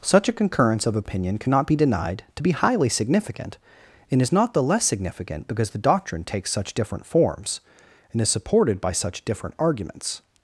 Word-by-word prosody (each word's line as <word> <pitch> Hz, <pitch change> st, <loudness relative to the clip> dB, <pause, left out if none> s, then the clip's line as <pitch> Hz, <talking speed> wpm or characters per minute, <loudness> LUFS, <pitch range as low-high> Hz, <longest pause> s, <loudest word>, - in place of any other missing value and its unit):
Such 195 Hz, +1 st, +5 dB
a 245 Hz, -, +2 dB
concurrence 130 Hz, -, +2 dB
of 115 Hz, -, 0 dB
opinion 95 Hz, -1 st, -3 dB
cannot 135 Hz, +5 st, +2 dB
be 155 Hz, -, +4 dB
denied 100 Hz, -, 0 dB
to 145 Hz, -, -8 dB
be 180 Hz, +3 st, +3 dB
highly 235 Hz, -, +2 dB
significant 210 Hz, +3 st, -1 dB, 0.5 s
and 130 Hz, -2 st, +4 dB
is 125 Hz, -, 0 dB
not 225 Hz, +6 st, +3 dB
the -, -, +3 dB
less 215 Hz, -, +3 dB
significant 95 Hz, -4 st, -3 dB
because 115 Hz, -2 st, -2 dB
the 105 Hz, -, -9 dB
doctrine 105 Hz, -, +1 dB
takes -, -, -4 dB
such -, -, -3 dB
different -, -, -5 dB
forms, -, -, +1 dB, 0.5 s
and 115 Hz, -, -2 dB
is 110 Hz, -1 st, +2 dB
supported 205 Hz, -, +2 dB
by 90 Hz, -, -1 dB
such -, -, -3 dB
different -, -, -6 dB
arguments. -, -, -2 dB
130 Hz, 185 wpm, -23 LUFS, -, 0.5 s, Such